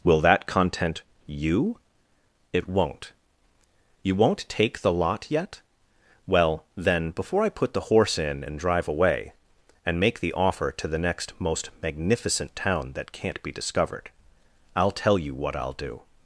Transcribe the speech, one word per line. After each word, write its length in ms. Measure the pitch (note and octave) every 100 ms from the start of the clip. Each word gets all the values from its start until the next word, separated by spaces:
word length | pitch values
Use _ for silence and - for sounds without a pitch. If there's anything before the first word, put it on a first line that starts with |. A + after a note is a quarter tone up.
Will 180 | F2+ D#2+
that 260 | E2+ G2 -
content 560 | - F#2 - E2+ D#2+ _ _
you? 520 | - D2 D#2 F#2 G3 A#3 _ _ _ _ _ _ _
It 140 | F2+ F2
won't? 460 | F#2 D#2 - - _ _ _ _ _ _ _ _ _
You 120 | F#2+
won't 340 | F#2+ A#2 G3+ -
take 320 | - A2+ -
the 100 | G2+
lot 360 | F2 E2 G#2+ -
yet? 320 | D3+ F#3+ - _ _ _ _ _ _
Well, 400 | - F2+ D#2+ D#2 _
then, 360 | - F2+ F2 E2
before 320 | - - F#3+
I 60 | G#3+
put 240 | - C3
the 80 | G2
horse 360 | - A2 G#2 -
in 260 | D2+ C#2
and 140 | C#2 D2+
drive 300 | F2 F2 E2
away, 460 | D2+ F2+ B1+ G#1 _ _ _ _ _
and 140 | - E2+
make 200 | G2+ -
the 140 | E2+
offer 380 | - F#2 - C#2+
to 160 | - E2+
the 100 | D#2+
next 360 | F2 E2 - -
most 300 | F2 D#2+ - -
magnificent 760 | E2 D2+ E2+ A#2 G#2 - -
town 380 | - - F#2+ C3
that 180 | C2 -
can't 300 | - F#2+ -
be 80 | D2+
discovered, 580 | - - - D#2+ - - _ _ _ _ _ _
I'll 160 | F#2 G2
tell 280 | - G#2+ G2+
you 140 | D2
what 200 | C2 C#2+
I'll 180 | C#2 B1+
do. 280 | C#2 C#2 - _ _